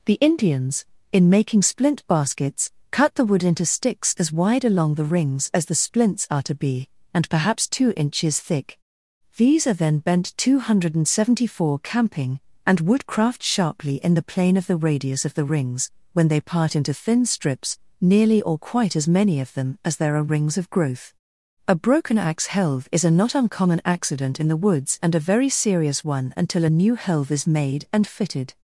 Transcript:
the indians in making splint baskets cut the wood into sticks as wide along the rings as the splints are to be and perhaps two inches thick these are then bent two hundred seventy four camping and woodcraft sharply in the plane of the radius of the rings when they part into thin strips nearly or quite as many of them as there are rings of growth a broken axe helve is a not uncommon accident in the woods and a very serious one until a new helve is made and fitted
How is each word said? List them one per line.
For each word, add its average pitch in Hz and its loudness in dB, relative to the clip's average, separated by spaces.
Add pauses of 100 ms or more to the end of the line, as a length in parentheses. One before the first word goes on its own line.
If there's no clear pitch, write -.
the 208 4
indians 160 0 (280)
in 180 6
making 208 4
splint 285 0
baskets 147 -2 (180)
cut 285 2
the 262 0
wood 196 2
into 175 0
sticks - -4
as 160 -2
wide 208 0
along 165 2
the 156 -4
rings 151 -2
as 180 -2
the 156 -2
splints - 0
are 147 0
to 147 -6
be 135 -4 (260)
and - 0
perhaps 170 0
two 254 0
inches 147 -2
thick - -6 (580)
these 285 2
are 208 0
then 156 2
bent 180 -2
two 269 2
hundred 170 0
seventy 226 0
four 147 -2
camping 143 -4 (260)
and 185 4
woodcraft 220 0
sharply 147 -2
in 175 2
the 165 0
plane 185 0
of 185 -2
the 190 0
radius 143 -2
of 147 -6
the 151 -2
rings 127 -4 (220)
when 165 2
they 151 0
part 165 -2
into 143 0
thin 233 0
strips - -4 (240)
nearly 214 4
or 160 -2
quite 226 -2
as 156 0
many 180 2
of 131 -8
them 131 -6
as 165 -4
there 151 0
are 151 -2
rings 151 0
of 180 -8
growth 139 -4 (540)
a 190 4
broken 240 0
axe 170 -2
helve 147 -2
is 165 0
a 170 4
not 190 2
uncommon 190 0
accident 139 -2
in 156 0
the 160 0
woods 160 0
and 170 2
a 170 0
very 208 0
serious 165 0
one 135 -4
until 170 0
a 156 4
new 190 2
helve 151 -2
is 143 -2 (100)
made 143 -2
and 214 2
fitted 147 -6 (200)